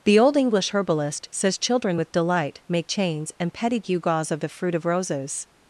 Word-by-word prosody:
The 210 0 +7
old 270 +7 +7
English 225 -9 +3
herbalist 160 -7 -1
says 185 +2 +1
"children 240 -8 +1
with 160 -1 -3
delight 175 -4 0
make 170 -2 -1
chains 165 -5 -2
and 175 -1 -3
petty 235 +1 -1
gewgaws 170 -4 -1
of 165 -2 -3
the 160 - -3
fruit 180 +2 -3
of 165 - -2
roses." 170 -5 -2
175 Hz, 190 wpm, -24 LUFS, 160-200 Hz, -, The